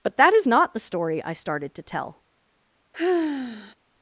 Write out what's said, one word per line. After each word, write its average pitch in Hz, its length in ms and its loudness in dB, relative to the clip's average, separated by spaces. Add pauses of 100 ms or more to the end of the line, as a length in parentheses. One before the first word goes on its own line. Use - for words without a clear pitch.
But - 140 -4
that 330 160 8
is 427 140 4
not 269 260 4
the 226 80 -8
story 160 420 -4
I 165 120 -8
started 147 400 -6
to 165 80 -12
tell. - 400 -10 (1800)